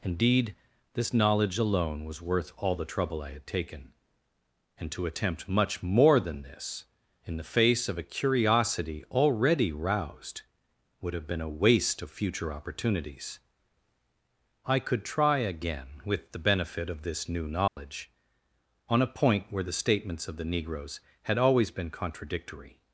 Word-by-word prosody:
Indeed, 115 +4 +3 0.4
this 120 0 -2
knowledge 105 -3 +4
alone 85 -9 0
was 80 +1 -10
worth 90 -1 -2
all 95 -2 0
the 85 - -5
trouble 80 -2 -3
I 70 -1 -10
had - - -15
taken, - - -6 0.8
and 80 - -8
to 90 - -4
attempt 85 +1 -3
much 100 0 +1
more 130 - +7
than 80 -9 -7
this, 70 0 -9 0.4
in 85 - -6
the 80 - -7
face 120 +6 +4
of 95 -3 -3
a - - -3
curiosity 110 - +1
already 130 - +3
roused, 95 +7 -4 0.6
would 90 0 -4
have 80 -3 -7
been 85 -2 -3
a 80 - -5
waste 100 +7 +4
of - - -9
future 80 -2 -4
opportunities. 75 - -4 1.2
I 130 0 +2
could 120 -6 -2
try 150 +2 +3
again, 85 - -4 0.2
with 100 -4 -3
the - - -8
benefit 90 -1 +1
of 80 -4 -8
this 85 0 -4
new 85 -2 -4
knowledge, 75 -5 -3 0.8
on 120 +2 +4
a 130 - -2
point 105 -8 +3
where 95 -2 -2
the 90 - -7
statements 100 -8 0
of - - -8
the 85 - -7
negroes 80 -3 -5 0.2
had - - 0
always 125 -5 +5
been 85 -3 -7
contradictory. - - -8
90 Hz, 155 wpm, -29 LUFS, 80-115 Hz, 1.2 s, more